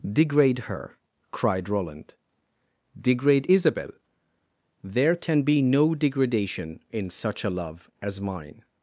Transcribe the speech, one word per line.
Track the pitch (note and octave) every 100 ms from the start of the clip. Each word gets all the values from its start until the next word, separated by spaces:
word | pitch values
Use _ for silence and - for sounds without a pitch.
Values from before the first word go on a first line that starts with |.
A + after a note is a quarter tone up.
| G2
"Degrade | A2 D#3 C#3+ C#3 A#2+
her!" | A2+ F2+ - _ _ _ _
cried | - A2+ F#2+ F2+
Roland; | G2+ F2 D2+ - _ _ _ _ _ _ _ _ -
"degrade | B2 B2 C#3 C#3 C3+
Isabel! | F#3+ E3+ - C2 - _ _ _ _ _ _ _ _
There | F#2+ A2 D3
can | F3 - D3+
be | C#3 D3+
no | B2+ C3+ D#3
degradation | D#3 D3 C3 B2+ A2+ G2 - D#2+ D#2 _
in | A2+ F#2
such | - A2 -
a | G#2
love | F2+ E2 E2+ _ _
as | G2+ F#2+
mine. | G2 F#2 D2 - _ _